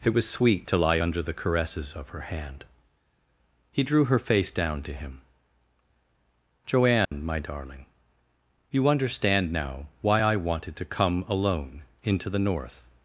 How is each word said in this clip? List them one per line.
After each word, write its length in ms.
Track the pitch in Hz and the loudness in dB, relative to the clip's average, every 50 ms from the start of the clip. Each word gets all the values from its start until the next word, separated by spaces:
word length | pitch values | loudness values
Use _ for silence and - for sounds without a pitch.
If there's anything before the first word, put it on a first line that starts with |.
| - | 0
It 120 | 123 110 | 2 0
was 120 | 117 113 | 2 0
sweet 400 | - - - 123 120 104 87 - - | 0 0 4 4 4 4 2 0 0
to 100 | - 90 | 2 2
lie 240 | 82 80 82 82 | 4 4 2 2
under 240 | 85 85 85 87 80 | 2 0 -2 -2 -4
the 100 | 87 82 | -4 -8
caresses 600 | - - 92 85 82 82 - - 82 76 73 - | -4 -2 0 0 0 0 -2 -4 -6 -8 -8 -10
of 160 | 73 69 - | -12 -12 -12
her 200 | - 76 - - | -12 -12 -10 -8
hand. 360 | 82 80 76 69 69 71 - - _ _ _ _ _ _ _ _ _ _ _ _ _ _ _ _ _ _ _ _ | -8 -8 -8 -10 -12 -16 -18 -20 _ _ _ _ _ _ _ _ _ _ _ _ _ _ _ _ _ _ _ _
He 100 | _ - | _ -2
drew 240 | 135 - 147 151 143 | -2 2 4 2 4
her 140 | 120 131 120 | 4 2 0
face 320 | - - 113 101 92 - | 4 4 2 4 4 0
down 320 | - - 85 80 76 73 71 | -2 -2 -2 0 -2 -4 -6
to 100 | 80 80 | -8 -8
him. 280 | 71 76 69 67 65 _ _ _ _ _ _ _ _ _ _ _ _ _ _ _ _ _ _ _ _ _ _ _ _ _ _ _ _ _ | -8 -10 -12 -12 -16 _ _ _ _ _ _ _ _ _ _ _ _ _ _ _ _ _ _ _ _ _ _ _ _ _ _ _ _ _
"Joanne, 580 | - - 127 127 123 120 113 98 - 76 71 76 | 0 2 4 6 6 6 4 2 0 -2 -6 -4
my 140 | 82 80 78 | -4 -4 -4
darling, 480 | 69 - 73 71 67 67 67 67 67 _ _ _ _ _ _ _ _ _ _ _ _ _ _ _ _ _ | -4 -6 -10 -10 -10 -12 -16 -18 -20 _ _ _ _ _ _ _ _ _ _ _ _ _ _ _ _ _
you 180 | - 135 131 | -2 2 4
understand 640 | 143 147 139 131 120 - - - 101 98 98 92 82 | 4 2 2 0 -2 -2 0 2 4 4 4 2 0
now 360 | 82 80 71 69 67 67 73 71 _ _ | -2 -2 -4 -4 -8 -10 -12 -14 _ _
why 200 | - 104 104 110 | 2 2 4 4
I 160 | 110 107 110 | 4 2 2
wanted 400 | 101 85 85 82 80 - - 78 | 0 0 -2 -2 -2 -4 -10 -10
to 80 | - 92 | -10 -10
come 400 | - - - 101 90 90 90 92 - | -8 0 0 2 2 2 0 -2 -2
alone 520 | 104 95 98 101 92 78 69 67 71 71 - _ _ _ - | -2 0 0 0 0 -2 -4 -8 -12 -16 -18 _ _ _ -2
into 240 | 107 98 87 - 95 | 0 0 0 0 -4
the 160 | 95 101 101 | -2 0 0
North?" 440 | 101 92 73 64 65 - - - - _ _ | 0 -2 -2 -6 -10 -16 -20 -20 -20 _ _